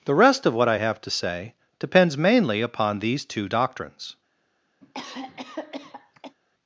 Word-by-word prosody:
The 140 - -1
rest 265 +4 +5
of - - 0
what 120 +1 +2
I 110 -2 +1
have 110 0 -4
to - - -13
say 90 +7 -5 0.2
depends 180 -5 +3
mainly 180 - +2
upon 105 -3 -3
these 130 +6 -4
two 105 -6 -8
doctrines. - - -5
120 Hz, 125 wpm, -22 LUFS, 110-180 Hz, 0.2 s, rest